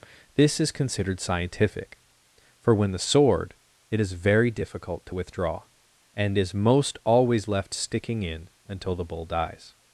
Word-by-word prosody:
This 145 +3 +5
is 155 -2 +2
considered 100 -9 -3
scientific, 90 +2 -2 0.6
for 120 - +5
when 105 -2 +2
the 90 - -5
sword 145 +8 +4 0.4
it 110 - 0
is 100 -4 -1
very 105 +6 +4
difficult 115 - -8
to - - -11
withdraw, 90 -1 -5 0.5
and 105 -1 -1
is 95 -3 +1
most 120 +8 +3
always 115 -2 +4
left 95 -3 -2
sticking 115 -1 -3
in 80 0 -8 0.2
until 95 -2 -6
the 90 - -5
bull 80 -1 -10
dies. 80 -1 -5
100 Hz, 150 wpm, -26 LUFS, 90-115 Hz, 0.6 s, This